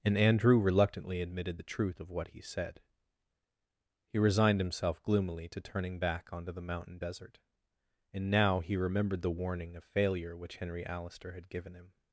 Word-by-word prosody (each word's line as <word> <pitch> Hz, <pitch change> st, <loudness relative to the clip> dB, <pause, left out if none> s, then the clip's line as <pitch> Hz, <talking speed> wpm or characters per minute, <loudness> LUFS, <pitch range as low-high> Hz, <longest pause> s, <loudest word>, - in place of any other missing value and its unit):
And 105 Hz, -1 st, +3 dB
Andrew 110 Hz, +3 st, +8 dB
reluctantly 95 Hz, -2 st, +3 dB
admitted 90 Hz, 0 st, -5 dB
the -, -, -12 dB
truth 100 Hz, -5 st, -3 dB
of 80 Hz, -, -12 dB
what 90 Hz, -, -6 dB
he -, -, -18 dB
said. -, -, -7 dB, 1.3 s
He -, -, -6 dB
resigned 105 Hz, -1 st, +6 dB
himself 90 Hz, -2 st, -2 dB
gloomily 90 Hz, -5 st, 0 dB
to -, -, -9 dB
turning 90 Hz, -2 st, -6 dB
back 85 Hz, 0 st, -2 dB
onto 85 Hz, +1 st, -7 dB
the 90 Hz, +1 st, -10 dB
mountain 85 Hz, 0 st, -8 dB
desert, 85 Hz, 0 st, -10 dB, 0.7 s
and 95 Hz, 0 st, -4 dB
now 100 Hz, -3 st, +5 dB
he 95 Hz, +4 st, -3 dB
remembered 95 Hz, 0 st, 0 dB
the 90 Hz, -, 0 dB
warning 85 Hz, -1 st, -5 dB
of 85 Hz, 0 st, -15 dB
failure 90 Hz, -2 st, 0 dB
which 85 Hz, 0 st, -12 dB
Henry 85 Hz, -1 st, -7 dB
Allister 85 Hz, +1 st, -9 dB
had 90 Hz, 0 st, -15 dB
given 90 Hz, +1 st, -9 dB
him. 90 Hz, +1 st, -21 dB
90 Hz, 175 wpm, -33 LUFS, 85-100 Hz, 1.3 s, Andrew